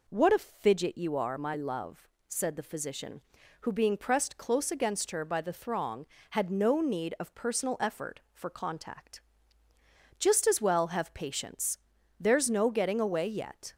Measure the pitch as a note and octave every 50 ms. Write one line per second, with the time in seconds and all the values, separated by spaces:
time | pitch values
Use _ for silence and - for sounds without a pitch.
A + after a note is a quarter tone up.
0 | _ _ - G3+ D4+ F#4+ A4 G#4 - - - - - G#3 G3+ E3+ F3+ E3 - -
1 | E3+ D#3+ D3 C#3 A#2 A#2+ C3 C#3 D3 D3 D#3 D3+ C#3+ C#3 B2+ B2+ G2 E2+ - -
2 | - _ _ _ _ _ - - F#3+ E3 D3+ D#3 D3 - - D#3 D3 C#3+ C#3+ -
3 | - - A2 - _ _ _ _ - - - _ - A#3+ G3 G#3+ A3+ G#3 G3+ G3
4 | - - B3+ C#4 - - - - - - A#3 C#4 C#4+ - F4 C4+ B3+ G#3+ G#3 G3+
5 | - - - D#3+ D#3 D#3 E3+ E3 D#3+ F3+ F3 - - A#3+ A#3 G3 D#3 A#2+ A2 B2
6 | D#3 _ - - - _ - A3 G3+ F3 G3 G3 G3+ A3+ C#4 D#4+ E4 C#4+ G#3+ E3+
7 | E3 E3 - _ F3 - _ - - A#3 A#3+ - - B3+ B3 - - A3 - -
8 | D3 - - - _ _ _ - - F3 _ - F3+ E3+ D#3+ D#3 - - - -
9 | _ _ - - _ _ _ _ _ _ _ _ _ _ _ _ _ _ _ _
10 | _ _ - _ - F#4 G#4+ - - A4 G4 - A3 F#3+ F3 E3+ E3 E3 E3+ F#3
11 | D#3+ - _ - E3 C#3 C#3 - - - - - - - - _ _ _ _ _
12 | _ _ _ _ F3 G#3 A#3+ D4 C4+ B3 A3+ G3 G#3+ B3 A3 A3 F#3+ F3+ G3+ A#3
13 | A3 G#3 F3+ D#3+ E3 G#3+ A3 F3+ - - - _ - - -